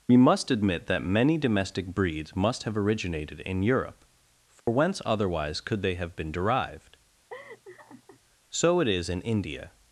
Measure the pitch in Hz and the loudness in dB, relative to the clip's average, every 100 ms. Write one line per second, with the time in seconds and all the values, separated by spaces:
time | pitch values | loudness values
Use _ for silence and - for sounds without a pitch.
0 | - 123 131 196 - 120 101 82 - 90 | 8 8 8 4 0 2 2 0 0 -2
1 | 80 104 135 165 139 101 98 - 92 90 | 2 2 4 2 2 0 0 -4 -4 0
2 | 92 78 78 92 104 123 120 107 101 110 | 0 0 -6 0 0 0 -6 -2 0 0
3 | 92 80 76 78 90 92 101 123 - - | -2 -4 -6 -10 -6 0 0 0 -2 -12
4 | _ _ _ _ _ _ - 117 170 190 | _ _ _ _ _ _ -2 0 0 -2
5 | - 107 98 82 76 76 - 110 95 87 | -2 0 0 0 -4 -6 -4 -2 -2 -4
6 | 87 - 80 82 98 127 71 73 - - | -6 -6 -6 -2 0 0 -2 -10 -20 -20
7 | _ _ _ 508 554 453 403 359 - 254 | _ _ _ -18 -18 -20 -20 -20 -20 -20
8 | - - _ _ _ - 165 175 135 92 | -20 -20 _ _ _ -2 0 2 2 0
9 | 87 90 117 107 95 67 - _ _ | -2 -4 -2 -2 -4 -10 -14 _ _